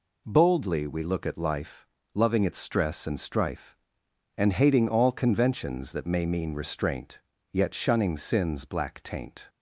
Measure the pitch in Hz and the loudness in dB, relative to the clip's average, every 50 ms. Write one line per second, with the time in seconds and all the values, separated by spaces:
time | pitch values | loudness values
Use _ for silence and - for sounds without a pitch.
0 | _ _ _ _ _ 113 101 147 170 180 185 165 120 101 85 76 76 73 69 80 | _ _ _ _ _ 2 4 6 6 6 4 2 0 0 -2 0 -2 -2 -4 -4
1 | 80 85 92 87 - 80 - 82 82 78 76 73 78 - - - _ _ _ _ | -2 -2 -2 -2 -2 -6 -4 -2 -2 -2 -2 -2 -6 -10 -14 -20 _ _ _ _
2 | _ _ _ 101 113 113 110 110 101 87 - - - - - 104 80 78 78 - | _ _ _ 0 2 2 4 2 2 0 0 -4 -10 -4 -2 0 0 0 -4 -6
3 | - - 73 71 - - - 113 92 76 65 - - - _ _ _ _ _ _ | -6 -6 -4 -4 -6 -4 -2 0 0 0 -4 -8 -16 -20 _ _ _ _ _ _
4 | _ _ _ _ _ _ _ - 101 104 92 87 135 147 135 127 113 107 113 113 | _ _ _ _ _ _ _ 0 2 2 4 4 4 6 6 6 4 4 2 2
5 | 123 127 123 - - 120 104 92 120 131 123 - - 73 64 65 67 - - 76 | 2 2 2 2 0 2 2 4 2 2 0 -2 -6 -6 -6 -6 -8 -6 -8 -6
6 | 69 85 87 87 85 85 87 87 82 78 73 73 73 - - - 107 85 71 64 | -2 -2 0 0 0 0 0 -2 -2 -2 -4 -4 -6 -6 -4 -2 0 0 0 -2
7 | 64 _ - - _ _ _ _ _ _ - 92 95 85 - - - - 120 117 | -8 _ -20 -20 _ _ _ _ _ _ 0 0 0 0 -2 -4 0 2 2 2
8 | 107 90 80 73 - - 123 104 90 82 76 69 - - - 85 73 71 _ - | 2 0 0 -2 -4 -2 0 0 2 0 -2 -4 -6 -6 -4 -4 -4 -4 _ -14
9 | _ - - 73 58 55 _ - - - _ _ | _ -8 -8 -8 -8 -10 _ -20 -20 -20 _ _